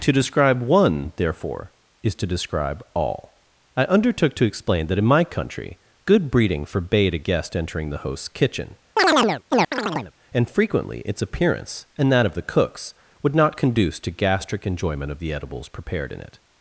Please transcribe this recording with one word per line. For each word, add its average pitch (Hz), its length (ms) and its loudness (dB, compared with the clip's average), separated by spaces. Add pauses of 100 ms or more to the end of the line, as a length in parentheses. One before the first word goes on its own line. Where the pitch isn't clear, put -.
To - 100 4
describe 135 520 2
one, 117 540 2
therefore, 80 560 -4 (280)
is 110 140 0
to - 120 -4
describe 78 560 -4 (120)
all. - 480 -6 (340)
I 131 80 2
undertook 196 520 2
to 131 80 4
explain 90 420 0
that 90 100 0
in 101 80 2
my 143 180 4
country, 60 540 -8 (280)
good 185 260 4
breeding 90 340 2
forbade 95 480 2
a 82 60 -4
guest 82 360 -2
entering 80 360 -4
the 71 80 -6
host's - 280 -6
kitchen, - 500 -4 (1600)
and 120 160 2
frequently 67 500 0
its - 220 -4
appearance, - 640 -2 (100)
and 135 160 4
that 123 140 4
of 85 80 -2
the 87 80 -6
cook's, - 500 -2 (300)
would 143 120 0
not 151 220 2
conduce 113 460 2
to 92 100 -6
gastric 95 560 -2
enjoyment 78 420 -2
of 73 120 -8
the 80 120 -4
edibles 69 360 -8
prepared - 440 -8
in 50 80 -10
it. - 200 -18 (220)